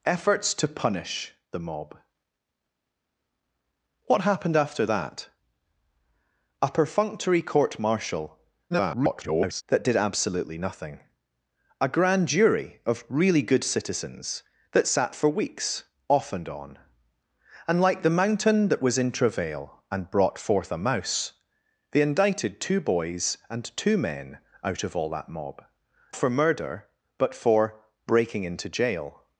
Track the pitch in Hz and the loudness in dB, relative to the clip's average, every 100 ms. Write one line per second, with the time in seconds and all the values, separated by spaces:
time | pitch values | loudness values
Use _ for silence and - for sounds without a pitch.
0 | - 175 - 202 - - 151 151 120 92 | 0 0 2 0 -2 -2 -4 0 -2 -2
1 | 82 - - _ _ 90 85 76 76 - | -6 -10 -10 _ _ -8 -6 -8 -10 -18
2 | _ _ _ _ _ _ _ _ _ _ | _ _ _ _ _ _ _ _ _ _
3 | _ _ _ _ _ _ _ _ _ _ | _ _ _ _ _ _ _ _ _ _
4 | _ 233 185 190 175 156 147 - 107 104 | _ 2 2 2 2 2 2 0 0 0
5 | 69 - - _ _ _ _ _ _ _ | -2 -10 -18 _ _ _ _ _ _ _
6 | _ _ _ _ _ _ 135 - 147 - | _ _ _ _ _ _ -2 2 2 2
7 | 214 - - 175 - 151 135 - 107 110 | -2 -4 0 0 2 2 2 0 -2 -2
8 | - 85 78 _ _ _ _ 175 92 110 | -2 -6 -8 _ _ _ _ 0 0 0
9 | 135 - - 80 98 - - 127 131 110 | 0 -2 -2 0 0 -4 0 0 2 0
10 | 104 - 104 90 - 82 92 - - 151 | 0 -2 -4 -4 -6 -6 -8 -8 -12 -14
11 | _ _ _ _ _ _ _ _ 233 165 | _ _ _ _ _ _ _ _ 0 2
12 | 185 190 156 151 214 90 73 - - 117 | 2 2 2 4 4 4 -4 -6 -4 -4
13 | - 131 190 165 110 127 - 113 - 95 | -2 2 4 4 4 2 2 -4 -4 -8
14 | 71 64 - - _ _ _ - - - | -8 -12 -12 -12 _ _ _ 0 2 -2
15 | 123 - 151 165 170 - - - - _ | -2 0 -2 0 -6 -6 -8 -8 -12 _
16 | _ 139 - 95 80 71 71 69 _ _ | _ 0 2 -8 -8 -10 -12 -18 _ _
17 | _ _ _ _ _ - - 175 185 - | _ _ _ _ _ -10 0 4 4 4
18 | 160 170 202 214 220 214 202 143 127 120 | 2 2 2 2 4 4 4 2 2 2
19 | 123 - 120 101 82 73 71 - _ 98 | 0 2 0 2 -4 -6 -10 -18 _ -6
20 | 87 101 92 - - 98 90 82 110 117 | 0 2 2 2 0 0 0 -4 -2 -2
21 | - - - _ _ _ _ _ _ 147 | -4 -6 -6 _ _ _ _ _ _ 2
22 | 147 147 202 185 104 92 - 196 - 90 | 2 2 2 0 -4 -6 -2 -2 2 0
23 | 82 87 - - _ 117 - - 208 214 | 0 -4 -6 -6 _ -10 -8 -4 0 0
24 | 101 69 67 71 _ _ 95 90 95 87 | -2 -6 -12 -18 _ _ -6 -4 -6 -4
25 | 78 78 - 82 71 - _ _ _ _ | -4 -6 -8 -10 -12 -14 _ _ _ _
26 | _ - 131 127 156 156 67 87 _ _ | _ -2 0 2 0 0 -6 -10 _ _
27 | _ _ 131 - 123 110 110 - _ _ | _ _ -2 2 4 4 4 -2 _ _
28 | - 117 117 110 90 87 95 - 120 87 | 2 2 2 -4 -6 -6 -8 -2 -2 -2
29 | 71 - _ | -6 -14 _